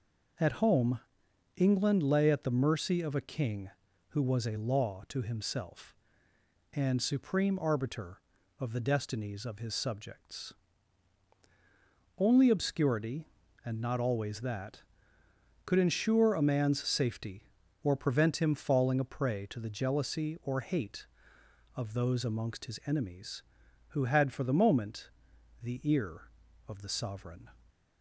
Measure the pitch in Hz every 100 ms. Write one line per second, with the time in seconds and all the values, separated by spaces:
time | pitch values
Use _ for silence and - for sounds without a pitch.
0 | _ _ _ _ 160 - 226 156 120 123
1 | _ _ _ _ _ - 185 196 208 202
2 | 139 147 151 143 131 120 143 156 - 175
3 | 160 139 - - 127 104 95 _ _ _
4 | _ 147 127 127 110 107 110 135 117 95
5 | - 139 117 117 - 131 87 - - _
6 | _ _ _ _ _ _ _ 147 135 123
7 | - 139 - 190 196 190 160 151 127 -
8 | 90 92 _ _ _ _ 127 117 113 139
9 | - 117 104 101 120 107 113 - 127 107
10 | - - _ - - - _ _ _ _
11 | _ _ _ _ _ _ _ _ _ _
12 | _ - 202 254 262 208 - - 147 113
13 | 113 143 156 _ _ _ 120 113 120 123
14 | 120 120 107 104 123 107 101 - _ _
15 | _ _ _ _ _ _ - 185 180 -
16 | - 226 220 202 147 143 143 143 - -
17 | 123 - 107 95 _ _ _ _ 143 139
18 | 143 127 165 - 160 143 - 131 131 131
19 | 127 - 135 101 101 123 110 104 131 143
20 | 139 - 156 160 - 135 - 180 104 -
21 | - _ - - - _ _ - 110 117
22 | 123 127 123 110 113 - - 107 - 151
23 | 101 90 95 - _ _ - _ _ 151
24 | 123 147 139 - 127 143 226 139 104 -
25 | - _ _ - _ - 117 123 151 147
26 | 95 80 - - - - - 101 98 -
27 | 110 98 85 82 - - _ _ _ _